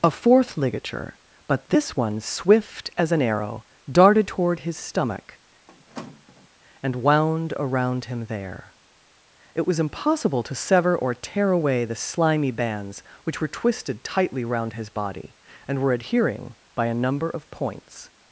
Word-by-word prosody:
A 170 - +8
fourth 250 - +4
ligature, - - -4 0.3
but - - -1
this 300 -2 +2
one 110 -4 -1
swift 210 - +2
as 170 -1 +1
an 165 -3 +3
arrow, 110 -1 -2 0.3
darted 195 +6 +8
toward 175 -2 -1
his 170 -1 -6
stomach, - - -4 1.4
and 130 -2 -3
wound 160 +3 +3
around 125 -3 -1
him 120 -2 -7
there. 100 -4 -10 0.8
It 165 +2 -2
was 180 -3 +1
impossible 160 - 0
to 130 +4 -9
sever 180 +2 +3
or 125 -1 -1
tear 195 - -1
away 140 -9 +2
the 115 - -5
slimy 155 +3 +1
bands 105 -4 -5 0.2
which 160 - -5
were 155 - -1
twisted 150 - -2
tightly 160 -10 -1
round 115 -2 -3
his 110 -1 -9
body, 105 -3 -7 0.3
and 135 -1 -2
were 135 -2 +3
adhering 125 - -1 0.2
by 115 - 0
a 115 0 -2
number 135 +7 -1
of 160 -3 -9
points. - - -9
135 Hz, 145 wpm, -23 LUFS, 120-170 Hz, 1.4 s, A